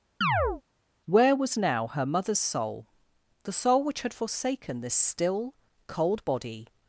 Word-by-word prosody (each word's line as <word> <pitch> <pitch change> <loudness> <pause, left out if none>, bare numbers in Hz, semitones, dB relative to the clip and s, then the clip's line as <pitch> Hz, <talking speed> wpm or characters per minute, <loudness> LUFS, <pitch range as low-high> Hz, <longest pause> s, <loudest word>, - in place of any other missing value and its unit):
Where 240 +10 +6
was 265 -3 -1
now 120 - 0
her 135 0 -3
mother's 190 +7 0
soul, 110 +1 -2 0.6
the 200 - -8
soul 250 +7 +3
which 295 -2 -4
had 245 -2 -5
forsaken 230 - -4
this 120 0 -4
still, 200 - +1 0.3
cold 180 +6 -1
body 115 -5 -5
185 Hz, 130 wpm, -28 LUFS, -, 0.6 s, Where